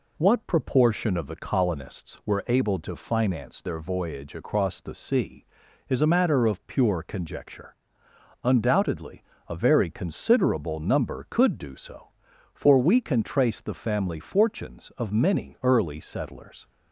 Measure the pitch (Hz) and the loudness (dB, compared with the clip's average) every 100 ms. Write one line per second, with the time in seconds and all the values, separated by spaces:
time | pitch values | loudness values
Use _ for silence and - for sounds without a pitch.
0 | _ _ 165 240 - 165 - 131 120 107 | _ _ 2 2 0 -2 2 4 4 2
1 | 113 90 - - - 98 90 73 71 - | 0 -2 -2 -8 -2 0 2 0 -8 -14
2 | - - - 101 - 127 107 95 82 85 | -16 -12 -2 -2 0 0 2 -2 -4 -10
3 | - 113 107 82 67 - 90 82 80 92 | -4 0 0 -2 -8 -10 -6 -6 -4 -2
4 | 85 69 71 82 - 107 95 - - - | -2 -6 -10 -12 -4 -2 -2 -4 -12 -12
5 | - 135 104 - _ _ _ _ _ 127 | -2 -2 -2 -10 _ _ _ _ _ 0
6 | 151 175 175 139 113 98 - - 117 87 | 2 2 2 2 2 -2 -4 0 2 0
7 | - 98 85 76 - - - _ _ _ | -4 -8 -6 -8 -12 -18 -18 _ _ _
8 | _ _ _ _ 123 127 117 160 196 95 | _ _ _ _ 2 4 4 2 2 -4
9 | 73 - _ _ - 87 120 151 90 - | -8 -14 _ _ -10 0 2 4 2 -2
10 | 90 - - 233 156 80 78 78 80 143 | -6 -6 2 4 4 0 -2 -4 2 2
11 | 95 67 - - 254 110 73 65 - - | 0 -6 -4 2 2 0 -10 -12 -14 -16
12 | - _ _ _ _ _ 143 135 131 240 | -18 _ _ _ _ _ 4 6 6 2
13 | - 123 - - 123 - - 98 113 104 | 2 0 2 2 0 0 -8 -6 -4 -2
14 | 92 82 - 190 220 - 71 62 - - | -2 -4 -2 2 2 0 -12 -12 -18 -6
15 | 110 107 160 170 69 - 127 123 87 76 | -2 2 2 0 -4 -2 2 2 2 -6
16 | - 98 78 64 - - - _ _ | -8 -8 -8 -10 -16 -20 -20 _ _